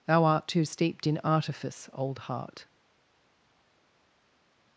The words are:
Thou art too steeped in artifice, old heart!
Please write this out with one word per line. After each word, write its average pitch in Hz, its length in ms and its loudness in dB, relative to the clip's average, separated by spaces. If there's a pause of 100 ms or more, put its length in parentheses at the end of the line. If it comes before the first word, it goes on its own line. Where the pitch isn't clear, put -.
Thou 165 160 6
art 156 240 4
too 165 180 2
steeped - 440 -2
in 156 180 2
artifice, 156 680 -2
old 135 280 -6
heart! - 480 -10 (2000)